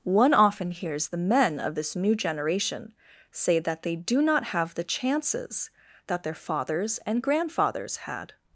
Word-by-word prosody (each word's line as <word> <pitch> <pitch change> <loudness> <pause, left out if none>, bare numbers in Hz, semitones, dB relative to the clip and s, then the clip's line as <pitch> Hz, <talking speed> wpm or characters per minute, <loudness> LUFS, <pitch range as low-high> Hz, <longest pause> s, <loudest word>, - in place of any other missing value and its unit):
One 220 +10 +5
often 205 -4 +5
hears 160 -4 -3
the 175 - -6
men 185 - +3
of 155 - -4
this 155 +2 -2
new 200 +4 +2
generation 195 +5 -2 0.4
say 170 -2 +3
that 165 0 -4
they 170 -1 -2
do 235 +11 0
not 305 -1 +3
have 170 -1 -2
the 170 - -3
chances 300 - 0 0.4
that 175 -2 -3
their 155 - -4
fathers 165 +7 -3
and 225 +3 -1
grandfathers 310 +5 0
had. - - -9
185 Hz, 160 wpm, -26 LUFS, 165-245 Hz, 0.4 s, One